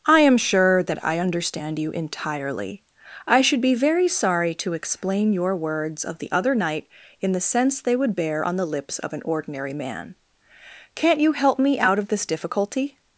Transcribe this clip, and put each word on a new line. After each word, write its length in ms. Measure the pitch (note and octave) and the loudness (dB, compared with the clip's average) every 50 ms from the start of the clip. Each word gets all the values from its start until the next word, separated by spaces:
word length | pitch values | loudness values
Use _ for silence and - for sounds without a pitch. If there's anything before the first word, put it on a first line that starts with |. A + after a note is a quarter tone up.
| _ | _
I 160 | - D#4 D#4+ | 6 6 8
am 160 | D4+ C#4 B3+ | 8 8 6
sure 440 | A#3 - - - F#3+ F#3 F#3 F#3 F#3 F3 | 4 4 2 4 4 6 6 4 4 2
that 200 | - - - - | 0 -4 -2 -2
I 160 | D#3+ D#3+ E3+ | -2 -2 0
understand 580 | F3+ F#3 E3+ E3+ E3+ - - - - D#3 D#3 | 0 0 -2 -2 -4 -4 -6 -6 -8 -6 -4
you 140 | D#3 D#3 D#3 | -4 -4 -4
entirely; 920 | - - E3 D3+ - - - D#3+ D3+ C#3+ C#3 C#3 C3 F#2 G2+ F#2+ G3+ - _ _ _ _ - - - - - | -4 -4 -6 -6 -8 -8 -6 -6 -6 -4 -4 -4 -4 -4 -6 -8 -10 -12 _ _ _ _ -20 -20 -20 -14 0
I 140 | - C#4+ C4 | 2 4 4
should 200 | C4 - D4 A#3+ | 4 4 2 2
be 140 | A#3+ B3+ B3+ | 2 2 2
very 320 | A#3 C4+ D4+ D#4+ F4 F4+ | 2 2 2 2 2 2
sorry 480 | F4 - - - F#3+ F3+ E3+ E3+ E3+ E3 | 0 0 0 0 0 2 2 0 -2 -2
to 180 | - - F#3 E3+ | -4 -4 -4 -4
explain 600 | D#3+ - - - - - F#3+ F#3+ G3+ G#3+ G#3+ G#3 | -4 -6 -8 -8 -4 -4 -2 0 2 2 2 2
your 220 | F3+ F3+ F#3 G3 | 0 0 0 -2
words 480 | E3+ D#3+ D#3 D#3 D#3 D#3 D#3 D#3 - - | -2 -2 -4 -2 -2 -4 -6 -6 -8 -8
of 140 | D#3+ D#3+ | -8 -8
the 140 | - - - | -8 -6 -2
other 240 | - F3+ G3+ B3+ C#4 | -2 0 0 2 0
night 320 | A3+ F3+ D#3+ D#3 D#3 - _ _ - - - _ _ | 0 0 -2 -4 -6 -8 _ _ -20 -20 -20 _ _
in 120 | - F#3+ F#3 | -4 -2 -2
the 80 | F3+ | -2
sense 400 | - - - A#3+ B3+ C4+ C4 - | -2 -2 0 2 0 0 0 -2
they 140 | - B3 A#3+ | -2 -2 0
would 200 | B3 C#4 B3 F#3+ | 0 0 -2 -2
bear 300 | - E3 D#3 D3+ D#3 - | -2 -2 -2 -2 -2 -2
on 100 | F3 F3 | -2 -2
the 100 | F#3 F#3 | -2 -2
lips 340 | D#3+ D3+ C#3+ C#3 - - - | -2 -4 -6 -6 -6 -10 -8
of 140 | - - - | -8 -8 -8
an 80 | D3 - | -8 -4
ordinary 480 | - D#3+ D#3 D3+ - D3 C3+ C#3 C#3 C#3 | -4 -4 -4 -4 -6 -8 -8 -8 -6 -6
man. 420 | D3 B2+ C3 G#2+ D#2+ F2 - - _ _ _ _ _ _ _ _ - - - - - - _ _ | -8 -8 -8 -8 -10 -12 -14 -18 _ _ _ _ _ _ _ _ -20 -20 -20 -20 -20 -20 _ _
Can't 240 | - - E4 D#4+ D4+ | 0 2 2 4 4
you 140 | D4 D#4 D4 | 4 2 2
help 260 | C4 C4+ C#4 - - | 4 2 2 4 4
me 200 | C4+ C#4 C#4 - | 2 2 2 2
out 200 | - F#3 F#3+ G#3 | 2 2 2 0
of 80 | G3+ | 0
this 180 | - G#3+ G3+ - | -2 -4 -4 -2
difficulty?" 760 | - D#3+ D#3 - E3 - G#3 G3+ G3+ - C4+ C4+ C#4 _ _ _ _ _ | -4 -4 -4 -4 -4 -2 -2 -2 0 -2 -4 -4 -4 _ _ _ _ _